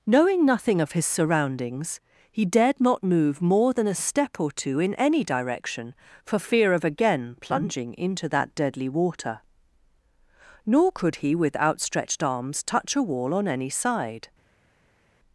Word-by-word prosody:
Knowing 325 - +5
nothing 235 - +3
of 150 - -3
his 165 -3 +1
surroundings 145 -4 -1 0.3
he 220 - -1
dared 235 +8 +3
not 250 -4 +3
move 160 -6 +2
more 200 +8 +4
than 235 -3 0
a 200 -2 -1
step 265 +11 -1
or 155 -4 -1
two 140 0 -4
in 190 +4 0
any 290 +3 +2
direction 125 - -5 0.3
for 210 - -1
fear 215 0 +3
of 175 - +1
again 155 - 0
plunging 130 - -4
into 180 -1 -4
that 145 -2 -1
deadly 130 -3 -3
water. 155 -7 -3 1.2
Nor 305 +12 +5
could 170 - -2
he 145 +1 0
with 155 -4 0
outstretched 155 +1 -1
arms 130 0 -3
touch 240 +4 -1
a 280 - +2
wall 130 - -3
on 200 +1 0
any 130 -5 -3
side. 140 - -3
170 Hz, 155 wpm, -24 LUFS, 140-220 Hz, 1.2 s, Knowing